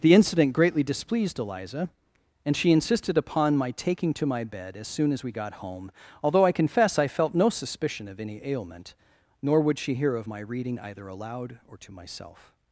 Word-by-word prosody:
The 160 +2 +9
incident 170 -9 +7
greatly 160 0 +4
displeased 185 - -2
Eliza 115 - -6 0.6
and 145 0 +1
she 175 - +4
insisted 170 +3 +2
upon 150 -1 +2
my 130 -3 0
taking 175 +3 -2
to 155 - -3
my 125 -5 -2
bed 95 -4 -11
as 105 +1 -10
soon 150 -1 0
as 135 -2 -4
we 125 - -6
got 105 -3 -8
home, 95 0 -12 0.3
although 185 +6 +6
I 180 - +5
confess 180 +5 +2
I 150 -1 +4
felt 160 +4 -1
no 185 +7 +5
suspicion 140 - -5
of 95 +1 -15
any 105 -1 -10
ailment, 95 -11 -8 0.5
nor 150 +3 +4
would 150 -1 +1
she 140 - -3
hear 135 0 0
of 110 -1 -7
my 105 -1 -10
reading 120 +3 -6
either 100 -2 -13
aloud 115 +5 -10
or - - -20
to - - -19
myself. - - -15
140 Hz, 200 wpm, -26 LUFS, 110-160 Hz, 0.6 s, The